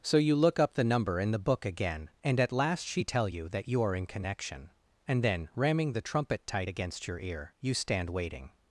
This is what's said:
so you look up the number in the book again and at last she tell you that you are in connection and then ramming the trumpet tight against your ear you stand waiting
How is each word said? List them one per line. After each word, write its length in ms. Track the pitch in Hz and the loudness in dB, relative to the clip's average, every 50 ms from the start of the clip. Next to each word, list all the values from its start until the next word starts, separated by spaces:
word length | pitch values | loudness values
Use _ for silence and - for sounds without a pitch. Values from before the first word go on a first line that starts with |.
| - | 0
so 140 | - - | 4 4
you 180 | 151 151 151 147 | 6 6 6 4
look 240 | 147 156 170 - - | 6 6 4 6 4
up 140 | 151 - _ | 2 2 _
the 100 | - 123 | 0 2
number 360 | 113 120 123 107 95 90 87 | 4 4 4 2 2 2 2
in 120 | 98 107 | 2 2
the 80 | 110 107 | 0 0
book 260 | 92 - 131 - - | 2 0 0 0 0
again 440 | 104 87 - 101 87 80 78 78 - _ _ - | -6 -2 -2 -2 -2 -2 -4 -8 -12 _ _ -2
and 160 | 143 131 123 | 0 2 2
at 120 | 127 - | 2 2
last 340 | 123 127 139 156 180 - - | 2 0 2 2 0 -2 -4
she 180 | - - - 113 | -4 -4 -2 -2
tell 260 | - - 123 113 | 0 0 0 0
you 220 | 98 85 85 80 85 | 0 -2 -6 -6 -4
that 180 | - 98 - | -6 -6 -2
you 140 | 123 123 123 | 0 0 2
are 120 | 113 101 92 | 2 2 0
in 120 | 92 92 | -2 -4
connection 640 | - - 107 95 95 101 - - - - 135 135 - _ _ _ _ _ _ _ | -6 -6 -6 -4 -4 -6 -6 -8 -10 -10 -12 -14 -18 _ _ _ _ _ _ _
and 160 | - 131 123 117 | 0 0 2 4
then 260 | 113 95 85 82 - _ | 2 2 0 -2 -6 _
ramming 380 | 117 131 151 160 160 160 147 117 | 0 0 2 2 2 0 0 -2
the 80 | 113 | -4
trumpet 460 | - - - 151 143 _ 113 - _ | -6 -2 -2 -2 0 _ -4 -4 _
tight 220 | - - 98 92 | -4 -4 -4 -4
against 400 | 98 92 - 92 87 - - - | -4 -4 -4 -4 -6 -6 -8 -8
your 120 | - 110 - | -8 -8 -6
ear 340 | 95 92 85 78 73 - _ _ | -6 -6 -6 -8 -10 -12 _ _
you 120 | - 131 127 | -4 -2 -2
stand 360 | - - - 110 92 87 85 | -2 -2 -2 -2 -2 -2 -2
waiting 420 | 87 92 87 80 71 65 65 67 _ _ _ _ | -2 -4 -4 -4 -6 -10 -14 -16 _ _ _ _